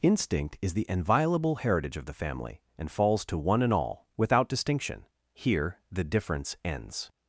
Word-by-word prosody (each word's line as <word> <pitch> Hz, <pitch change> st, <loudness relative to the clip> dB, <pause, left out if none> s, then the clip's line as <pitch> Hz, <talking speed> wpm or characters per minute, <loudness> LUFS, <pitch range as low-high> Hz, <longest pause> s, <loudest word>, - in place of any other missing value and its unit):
Instinct 165 Hz, -, +2 dB
is 95 Hz, -3 st, -1 dB
the 110 Hz, +1 st, -1 dB
inviolable 155 Hz, -, +3 dB
heritage 75 Hz, -, 0 dB
of -, -, -10 dB
the -, -, -10 dB
family -, -, -7 dB, 0.2 s
and 80 Hz, -1 st, -7 dB
falls 105 Hz, +2 st, +3 dB
to 85 Hz, -, -3 dB
one 95 Hz, +10 st, +3 dB
and 120 Hz, -3 st, +4 dB
all, -, -, -1 dB
without 110 Hz, +3 st, +4 dB
distinction. 140 Hz, +1 st, -1 dB, 0.3 s
Here 75 Hz, +5 st, 0 dB
the 95 Hz, 0 st, -2 dB
difference 75 Hz, -5 st, -2 dB
ends. -, -, -6 dB
100 Hz, 165 wpm, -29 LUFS, 80-130 Hz, 0.3 s, and